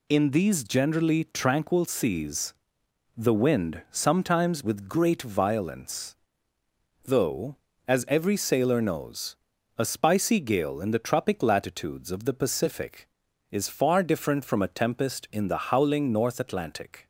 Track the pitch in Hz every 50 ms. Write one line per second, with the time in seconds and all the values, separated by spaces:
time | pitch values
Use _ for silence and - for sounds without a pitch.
0 | _ _ 147 147 147 143 131 160 190 214 208 156 120 - - 127 135 156 156 165
1 | 165 160 156 160 156 _ - - - 131 131 156 151 - 180 180 170 - - -
2 | - 120 92 82 78 73 71 - - - _ _ _ _ _ _ _ _ _ _
3 | _ _ _ 123 110 120 113 101 113 151 156 107 87 82 76 76 - _ - -
4 | - 151 156 185 180 - 175 165 175 175 175 143 - 107 110 101 101 95 - 160
5 | 170 170 170 165 - 120 98 98 95 101 113 110 95 80 64 64 65 - - -
6 | - - - _ _ _ _ _ _ _ _ _ _ _ _ _ _ _ _ _
7 | _ 123 131 120 95 76 67 73 104 143 143 _ _ _ _ _ _ - 127 131
8 | - - 139 160 165 196 208 190 - - 156 131 127 127 123 117 113 101 85 73
9 | 64 - - - - - - _ _ _ _ _ _ _ _ - 113 - - -
10 | - 160 180 202 - - 233 208 143 110 107 90 80 71 69 71 92 107 110 110
11 | - - - 160 - - 202 - - 113 101 101 - 95 - - - 80 69 65
12 | 65 76 92 95 113 135 127 _ 143 127 - - 165 160 - - - - - -
13 | - _ _ _ _ _ _ _ _ _ - 101 98 - - - 139 151 170 196
14 | 185 156 160 - - 151 143 143 135 - 127 107 95 90 _ - 117 117 123 -
15 | 139 131 - - - - - 107 104 90 87 76 - - 127 127 147 143 147 147
16 | 147 131 110 107 117 123 - - - - - 92 85 76 - - - - - -
17 | _